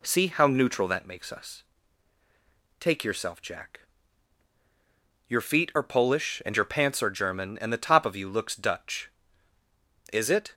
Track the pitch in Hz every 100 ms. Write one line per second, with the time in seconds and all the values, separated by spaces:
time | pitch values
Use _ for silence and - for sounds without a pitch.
0 | - 180 185 - 147 131 127 - 92 92
1 | 95 90 - - - - _ _ _ _
2 | _ _ _ _ _ _ _ _ 175 156
3 | 110 98 90 85 - 85 - - _ _
4 | _ _ _ _ _ _ _ _ _ _
5 | _ _ _ 120 - 156 170 151 - 127
6 | 123 143 - - - 104 101 143 139 -
7 | 107 95 98 92 95 110 110 117 - 160
8 | 110 98 95 107 - - 110 85 - -
9 | - _ _ _ _ _ _ _ _ _
10 | - 110 113 202 -